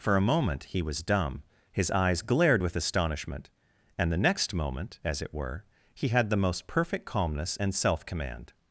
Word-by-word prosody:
For 100 -2 +4
a - - +4
moment 100 - +2
he 95 - -3
was 80 0 -4
dumb; 90 -8 0 0.3
his - - 0
eyes 90 -3 +2
glared 140 - +5
with 85 -1 -1
astonishment; 80 -2 -2 0.5
and 85 - +2
the 85 +5 0
next 185 - +3
moment, 70 -6 -4
as - - -2
it - - -8
were, 75 +7 -7 0.3
he 140 - -2
had 120 -3 +3
the 105 - +2
most 90 -2 0
perfect 170 +4 -1
calmness 80 -1 -2
and 100 -1 -1
self 95 - +1
command. 65 -8 -8
90 Hz, 185 wpm, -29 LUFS, 80-105 Hz, 0.5 s, glared